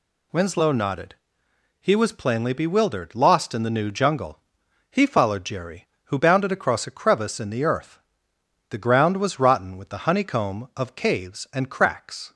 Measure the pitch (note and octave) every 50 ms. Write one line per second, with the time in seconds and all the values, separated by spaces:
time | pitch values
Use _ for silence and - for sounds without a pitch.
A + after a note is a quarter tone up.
0 | _ _ _ _ _ _ - E3 G3 F#3+ - F3+ D#3+ D#3 C#3+ A#2 G#2 G2 F#2+ F#2
1 | F2+ - - _ _ _ _ _ _ _ _ _ _ _ _ _ _ - G3 G#3+
2 | A#3 G#3 - - - C#3 A#2 A2+ A#2 B2 C3 - D#3 E3 F3+ G#3+ A3 F3+ A2 F#2
3 | E2+ - - A2+ C#3 E3 F#3 D#3 - - - A#2 A2+ A2+ A2+ A2 G#2 G#2 G2+ -
4 | C3 C#3+ D#3 C#3 F#2 D#2 D#2 _ _ _ _ _ _ _ _ _ _ _ _ B3+
5 | C#4+ C#4 - E3 C3 A2 G#2 G2 F2 - G#2+ F#2 E2+ E2+ D#2+ E2+ _ _ _ _
6 | _ _ C#3+ C3+ E3 E3 F3+ G3 F#3+ F#3+ F#3+ - - C3+ A#2+ A2+ - A#2+ _ -
7 | - A3 G#3 A#2+ G#2+ G2+ - - A#2 G2+ A2 B2 C#3+ E3 B2 D#2+ - _ - _
8 | _ _ _ _ _ _ _ _ _ _ _ _ _ _ - G#2+ - A#2+ B2 C3
9 | D3 E3+ F#3+ G3 G3+ F#3+ - - C3 B2+ C3 G2 F#2 F#2 F#2 F#2 G2 _ G2+ F#2+
10 | - - - G3+ G3+ - - A#2 G#2 G2 F#2+ G#2 B2 - _ - C3 A#2+ _ -
11 | - A3+ E3 G2+ F#2 F#2 G2 - - _ - C3+ C3 B2+ - - G2 F2+ - -
12 | _ - - - - - _